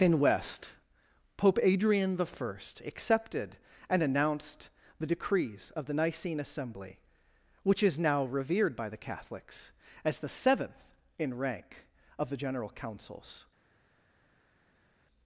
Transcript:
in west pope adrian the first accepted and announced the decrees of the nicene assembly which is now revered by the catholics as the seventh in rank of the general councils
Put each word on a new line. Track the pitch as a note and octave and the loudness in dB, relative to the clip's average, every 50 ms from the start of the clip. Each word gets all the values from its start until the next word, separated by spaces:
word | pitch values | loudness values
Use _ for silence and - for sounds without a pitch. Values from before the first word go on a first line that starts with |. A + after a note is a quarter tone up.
in | F#3 F3 E3 D3 | 6 6 6 6
west | C#3+ C3 A2 F#2 - - - - - - - - _ _ _ _ _ _ _ _ _ _ _ | 6 4 4 4 0 -6 -8 -10 -12 -18 -20 -20 _ _ _ _ _ _ _ _ _ _ _
pope | - - G3 F#3 - | 4 4 4 4 6
adrian | - F#3+ F#3+ F3+ G#3 G#3+ G#3 G3 F#3+ F#3+ F#3 | 4 4 4 4 4 2 4 4 2 0 0
the | E3+ F3 | 0 -2
first | E3 - - C3 A2 G2 F#2+ - - - - | -4 -2 -6 -6 -6 -6 -8 -12 -14 -14 -10
accepted | - - - - - - - - A3+ - - C#3 G#2+ F#2 - - _ - - - - | -12 -10 -8 -6 2 2 2 2 2 -4 -6 -6 -6 -6 -12 -20 _ -20 -20 -20 -2
and | - F3 F3+ | 0 2 2
announced | D#3+ C#3 C3 C#3+ D3 D#3 D3+ D3 - - - - - - _ _ _ - - | 2 2 2 2 2 2 0 -2 -8 -12 -12 -14 -16 -20 _ _ _ -20 -10
the | _ D#3+ | _ -2
decrees | C#3 E3+ - - - G3+ F#3 D3+ A2+ G#2 G#2 - - - | -2 -2 -2 0 0 2 2 2 -2 -6 -12 -16 -10 -8
of | E3 C3+ | -8 -4
the | C3 C#3+ | -2 0
nicene | D3 D#3+ E3+ D#3+ - - F3 D#3+ D3 | 0 0 0 0 -2 -4 -2 -4 -4
assembly | C#3 - - D#3 C3+ A#2+ G#2+ G2 F#2+ F#2+ F#2 _ _ _ _ _ _ _ _ _ _ _ _ _ | -4 -6 -6 -6 -6 -6 -8 -10 -12 -12 -14 _ _ _ _ _ _ _ _ _ _ _ _ _
which | _ F#3+ G3 - G#3+ | _ 2 4 6 4
is | F#3+ C#3 D3 | 2 4 4
now | E3+ D3+ C#3+ C#3+ C#3 | 4 4 4 4 2
revered | B2 B2+ C#3 C3+ C3 E3+ G#3 G#3+ E3 A#2+ | 0 0 -2 0 0 2 2 2 2 0
by | A#2 A2+ G#2+ | -2 -6 -6
the | G#2 | -6
catholics | - - C3 G#2 - - - A#2 F#2+ - - - - - - - _ - - - - - | -8 -8 -8 -8 -8 -8 -10 -10 -12 -10 -14 -16 -16 -16 -18 -20 _ -20 -20 -20 -4 -2
as | D#3+ C#3 | -2 -2
the | - - | -2 -4
seventh | C#3+ - - - B3+ C4+ G3 C3+ - - - - - _ _ _ _ _ - | -4 -4 2 4 4 4 4 0 -6 -8 -18 -20 -20 _ _ _ _ _ -4
in | D#3+ C3+ B2 | -4 -2 -2
rank | A#2+ C3+ C3+ A2+ F2+ - _ - - - _ _ _ _ _ - | -2 -2 -2 -2 -4 -10 _ -20 -20 -20 _ _ _ _ _ -6
of | - D3 B2+ | -6 -4 -4
the | C#3 | -2
general | B2 C#3 C3+ C3+ B2+ A2+ G2+ | -4 -4 -4 -4 -4 -6 -6
councils | - - - A#2 G#2 G#2 - - - F2+ - - - - - _ _ _ _ _ _ _ _ _ _ _ _ _ _ _ _ _ _ _ _ _ _ _ _ _ _ _ _ _ _ _ _ _ _ _ _ | -8 -10 -10 -10 -10 -10 -12 -14 -14 -14 -14 -16 -18 -18 -20 _ _ _ _ _ _ _ _ _ _ _ _ _ _ _ _ _ _ _ _ _ _ _ _ _ _ _ _ _ _ _ _ _ _ _ _